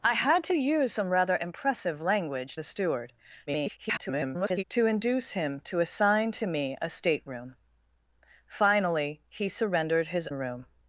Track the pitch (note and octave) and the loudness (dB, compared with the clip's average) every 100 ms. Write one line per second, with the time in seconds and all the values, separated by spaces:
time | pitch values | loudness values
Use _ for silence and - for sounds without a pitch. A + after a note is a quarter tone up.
0 | A3+ A3 C4+ F4 - E4+ C4 D#4 C4 - | 0 0 2 2 2 0 2 2 2 2
1 | F#3 F3+ F#3 F#3 F3 - C4+ - F3+ D3 | 2 2 2 0 -2 -2 -2 0 -2 -2
2 | E3 G#3 D#3+ C3+ C3 - D3+ - F#3 B2+ | 0 0 0 -4 -6 -6 -4 -2 0 0
3 | A#2+ _ - - - D3 C#3+ - - - | -4 _ -20 -14 -4 -2 -2 -6 -6 -4
4 | - C#3 C3+ C3 G3 F#3 F#3 - A3+ G#3+ | -4 -2 -2 -2 -2 -2 0 2 2 2
5 | A#3 B3+ - G3 D3+ C#3 - F3 E3+ - | 0 0 0 -2 -2 -4 -4 0 0 2
6 | G3+ G#3+ A3+ G#3+ G3+ D#3 C3+ C3+ E3 - | 4 4 2 -2 -2 -2 -2 -4 -4 0
7 | F3 D3 - B2 B2+ B2+ _ _ _ _ | 0 0 -4 -10 -10 -18 _ _ _ _
8 | _ _ _ - _ - G3+ G#3 F#3 D#3+ | _ _ _ -20 _ 2 4 4 2 0
9 | D3 D3+ _ - G3+ - G#3+ F3 D#3+ E3 | 0 -6 _ -4 -2 0 2 2 2 0
10 | D#3+ F3 D#3+ C#3 C3 B2 C3 _ | 2 -2 -2 -4 -6 -6 -12 _